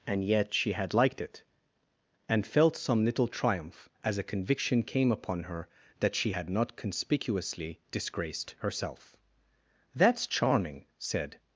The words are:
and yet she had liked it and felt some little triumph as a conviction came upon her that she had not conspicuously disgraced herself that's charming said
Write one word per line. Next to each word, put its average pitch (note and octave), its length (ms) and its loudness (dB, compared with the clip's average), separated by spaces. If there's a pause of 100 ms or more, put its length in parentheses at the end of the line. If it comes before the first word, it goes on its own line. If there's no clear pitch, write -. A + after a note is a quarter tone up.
and G2 160 0
yet G#2 300 2
she - 180 0
had F#2+ 220 -2
liked B2+ 280 2
it - 220 -10 (840)
and A2 180 0
felt D#3 300 4
some A2+ 300 2
little A#2 220 2
triumph F#2 640 -2 (140)
as G#2 140 -2
a G2 60 -2
conviction G#2 600 0
came C3 280 2
upon F2+ 320 -2
her E2+ 240 -8 (320)
that G#2 160 2
she G#2+ 160 -2
had F2+ 200 -4
not G#2+ 280 0
conspicuously F#2+ 1040 -4 (100)
disgraced - 720 -6
herself - 560 -6 (800)
that's G#3+ 320 4
charming F2+ 580 0 (140)
said D2+ 400 -4 (160)